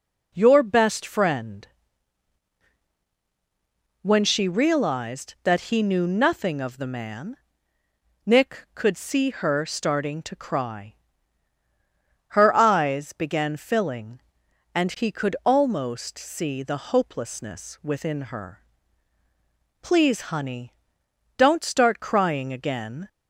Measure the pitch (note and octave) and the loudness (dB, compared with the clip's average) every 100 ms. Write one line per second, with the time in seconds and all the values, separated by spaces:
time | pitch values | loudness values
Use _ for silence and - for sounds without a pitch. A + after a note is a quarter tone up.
0 | _ _ _ F3 A3+ C#4+ A3+ A#3 A3 - | _ _ _ 4 8 8 6 2 2 0
1 | - - F#3 C3+ A2+ G2+ - _ _ _ | -8 0 0 0 -6 -14 -18 _ _ _
2 | _ _ _ _ _ _ _ _ _ _ | _ _ _ _ _ _ _ _ _ _
3 | _ _ _ _ _ _ _ _ _ _ | _ _ _ _ _ _ _ _ _ _
4 | F#3 G#3 G3+ - F#3+ F3+ D#4 D#4+ F#3 B2+ | 2 2 2 0 0 2 2 2 0 -2
5 | A#2 C3 - _ F3+ F3+ - A3+ G#3 F#3 | -6 -10 -14 _ 0 0 2 -2 0 0
6 | F3 F#3+ C#4+ E4+ F#3+ D3 C3 B2+ C3 B2 | 0 2 0 0 -4 -4 -8 -8 -8 -8
7 | A2+ G#2+ F3+ C4+ _ _ _ _ _ _ | -10 -10 -12 -16 _ _ _ _ _ _
8 | _ _ - A#3+ C4+ - _ - A3 F3 | _ _ 4 4 4 -6 _ -2 0 0
9 | - C#4 C4+ - E3+ C#3+ D#3 - E3 D3 | -4 -2 -2 -2 -2 0 -2 -4 -2 -2
10 | C#3+ D#3 - - - D3+ B2 G#2+ G#2 _ | -4 -10 -12 -16 -4 -4 -4 -10 -16 _
11 | _ _ _ _ _ _ _ _ _ _ | _ _ _ _ _ _ _ _ _ _
12 | _ _ _ G#3 G#3 - A3+ F#3 D3 C#3 | _ _ _ 4 6 6 6 4 2 -2
13 | D3 - D#3 D#3+ D3+ D3+ - A3+ F3 A#2+ | -8 -8 -4 -2 -2 -4 -2 -2 -2 -6
14 | A2 A#2+ _ _ _ _ _ E3 F3+ - | -12 -18 _ _ _ _ _ -2 -2 -2
15 | A3 - G3+ - - C4+ C#4+ F3 B2+ A#2+ | -6 -2 -4 0 2 4 2 0 -4 -6
16 | - - - - D#3+ C3 C3+ C#3+ - B3+ | -10 -14 -16 -8 -6 -6 -6 -8 0 0
17 | B3 - A#2 - G#2+ F#2 - - D3 C#3+ | 0 -8 -10 -10 -12 -12 -16 -12 -6 -4
18 | E3 D3 C3 A#2 F#2 G2 _ _ _ _ | -4 -6 -8 -10 -12 -16 _ _ _ _
19 | _ _ _ _ _ _ _ _ - F4 | _ _ _ _ _ _ _ _ 0 2
20 | D4+ A#3 - D#3 C3+ B2 A#2+ _ _ _ | 4 0 -4 -6 -6 -10 -12 _ _ _
21 | _ _ _ - C4 D#4+ - - A#3+ G#3 | _ _ _ 2 4 4 -2 2 2 0
22 | - G#3+ F#3 C#3+ C3 B2+ D3 B2+ A2 B2+ | 0 0 2 -2 -6 -6 -4 -6 -8 -12
23 | G3 _ | -14 _